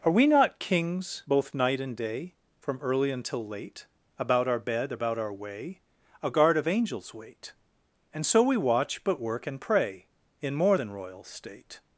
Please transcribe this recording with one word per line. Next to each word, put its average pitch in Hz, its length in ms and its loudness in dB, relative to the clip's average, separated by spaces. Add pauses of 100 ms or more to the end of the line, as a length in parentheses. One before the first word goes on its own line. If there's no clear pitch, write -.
Are 165 80 4
we 220 140 6
not 285 320 4
Kings? 175 680 -2
both 139 260 2
night 131 260 0
and 131 160 -6
day, 117 380 -6 (260)
From 131 220 -6
early 135 300 0
until 123 360 -6
late, 107 380 -12 (320)
About 123 300 2
our 123 100 2
bed, 117 340 -2
about 113 280 -2
our 107 120 -4
way, 104 500 -10 (420)
A 139 80 -2
guard 160 260 6
of 151 100 0
Angels 175 460 -2
wait; 110 400 -16 (580)
And 156 140 -6
so 226 160 6
we 254 160 4
watch 131 460 2
but 165 180 0
work 113 240 -4
and 135 160 -8
pray 113 460 0 (320)
In 139 160 -4
more 185 240 4
than 110 160 -4
royal 92 320 -10
state. - 560 -18 (160)